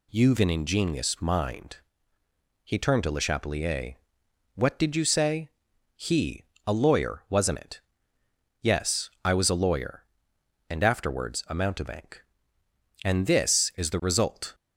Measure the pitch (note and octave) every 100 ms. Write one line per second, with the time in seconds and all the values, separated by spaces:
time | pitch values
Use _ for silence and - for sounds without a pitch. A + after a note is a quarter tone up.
0 | _ G#2 B2+ A#2+ F#2 E2 D2+ G2 F#2+ C#2
1 | - - D#2+ F2+ C2+ A1+ - - _ _
2 | _ _ _ _ _ _ - G#2 - C3
3 | D#2 D2 - C#2+ D2 D2+ E2 C#2+ B1 C2
4 | _ _ _ _ _ - B2+ - D#3+ D3+
5 | D3+ - D3+ D#3 D#3 _ _ _ _ _
6 | - E3 D#2 A1+ _ _ - A2 D3 B2
7 | B1 G#1+ _ G2 G2 D#2 - - _ _
8 | _ _ _ _ _ _ A2+ G2 - -
9 | - _ F#2 F#2 F#2 F2 F#2 D#2 A#1+ -
10 | _ _ _ _ _ _ _ D#2+ G#2 B2
11 | D2+ B1+ B1 - - D#2+ G2 F2+ D2 D#2
12 | _ - _ _ _ _ _ _ _ _
13 | G2 F#2 F#2+ E3 C#2 - - - E2 F2+
14 | F2+ F2 G#2 - - - _